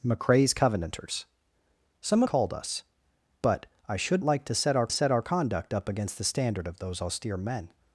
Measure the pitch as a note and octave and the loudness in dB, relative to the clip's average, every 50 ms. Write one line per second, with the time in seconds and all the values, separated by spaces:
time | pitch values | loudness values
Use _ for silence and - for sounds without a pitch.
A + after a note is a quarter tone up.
0 | - A#2+ A2+ - - - B2 C3 C#3 B2+ - - C#3+ B2 G#2+ F#2 E2 D#2 - - | 0 0 -2 0 4 6 6 6 6 4 4 4 2 2 4 0 -2 -4 -8 -10
1 | - - - - - _ _ _ _ _ _ _ _ _ _ _ _ _ _ _ | -10 -10 -10 -10 -10 _ _ _ _ _ _ _ _ _ _ _ _ _ _ _
2 | - - G#3+ A3+ B3+ B3 - C3+ G#2+ E2+ - - - - - - - _ _ _ | -2 2 2 4 4 4 2 2 2 0 -2 -8 -8 -8 -10 -10 -12 _ _ _
3 | _ _ _ _ _ _ _ _ - B2 F#2+ - - _ _ _ _ - G#2+ F#2+ | _ _ _ _ _ _ _ _ 2 2 2 2 -2 _ _ _ _ -6 -4 -4
4 | - - F3+ F#3 F#3 D3+ D3 C3+ - - D3+ - - D3+ C3+ C3 A#2 A2 - - | 0 0 0 2 2 2 0 0 -2 -4 -4 0 0 2 2 2 2 0 0 0
5 | D3 C3+ C3 A#2 - - F3 F3+ D#3+ A#2 G2+ E2+ - _ - G2+ - - G2+ G#2 | 2 2 2 2 2 0 -2 0 0 0 -2 -4 -4 _ -4 -4 -4 -4 -4 -4
6 | G#2 F#2+ - - G2+ - - C#3+ C3 A#2+ G#2 F#2+ E2+ F2 E2+ _ F#2+ F#2 F2+ - | -4 -4 -4 -4 -6 -4 -2 0 0 0 -2 -2 -6 -6 -8 _ -8 -8 -6 -4
7 | F#2 F2 - - - A2+ G2 F#2 F#2+ A2+ B2+ A2+ D#2+ E2 _ _ _ _ | -4 -6 -6 -6 -6 -6 -6 -4 -4 -6 -6 -6 -8 -12 _ _ _ _